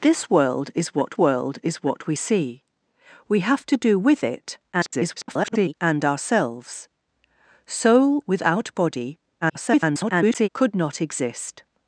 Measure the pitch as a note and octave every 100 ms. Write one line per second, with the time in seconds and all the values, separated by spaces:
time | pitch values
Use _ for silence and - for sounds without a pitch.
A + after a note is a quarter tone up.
0 | D4 E4 - F3 C3+ C3 C#3+ - E3+ -
1 | - - D#3+ B2+ C3 C#3+ E3 - C#3+ -
2 | - D3+ - G#3+ C3 A#2+ _ _ _ _
3 | _ - _ G#3 F#3+ C#4 - C4 A#3 G3
4 | A#3 D4+ A#2 C3 - - _ F3+ - C3+
5 | E3 - - C#3+ G3+ G#3+ F#3 - E3+ D3+
6 | C#3+ C#3 - A3+ C3 A#2+ - - - _
7 | _ _ _ _ _ _ _ - A3+ A#3+
8 | C#4 C#4+ - F#3 E3 F#3 A#3 - E3 C3
9 | A#2+ D3+ _ _ E3 - - D#3 D#3+ D3
10 | G#3+ F3+ G#3 A#3 G#3+ - C4 G3 D#3 -
11 | D#3 - B2 - - - _ _